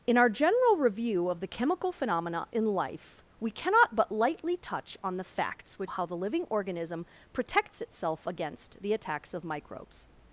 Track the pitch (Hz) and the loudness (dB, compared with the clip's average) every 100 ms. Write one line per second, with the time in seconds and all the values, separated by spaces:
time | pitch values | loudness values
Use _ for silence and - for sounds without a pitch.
0 | - 240 247 202 311 466 494 370 254 202 | 4 6 6 6 4 6 6 6 4 2
1 | 233 190 175 175 185 - 262 359 370 - | 0 0 0 -2 -6 -2 0 0 -2 -2
2 | 240 170 170 170 - - 220 190 139 - | 0 0 0 -4 -4 -2 0 0 -2 -6
3 | - - _ _ 220 - 359 440 480 220 | -16 -20 _ _ -6 -2 4 6 6 4
4 | - 214 233 330 330 349 - 151 - - | 0 2 0 0 -4 -4 -4 -6 -6 -6
5 | 190 185 185 - 127 - - - 190 - | -4 -6 -6 -2 -4 -4 -14 -10 -6 -4
6 | 175 175 196 320 - 214 190 175 165 170 | -4 -4 -2 -4 -2 -2 -2 -6 -6 -6
7 | 175 - - - - 392 - - - - | -10 -16 -8 -6 0 0 -2 -12 -10 -4
8 | 170 160 - 170 156 - - - 202 220 | -4 -2 -6 -6 -8 -8 -14 -8 -4 -2
9 | - 151 - 175 165 151 - - - - | -2 -6 -6 -8 -6 -8 -8 -16 -14 -16
10 | - - - | -16 -20 -20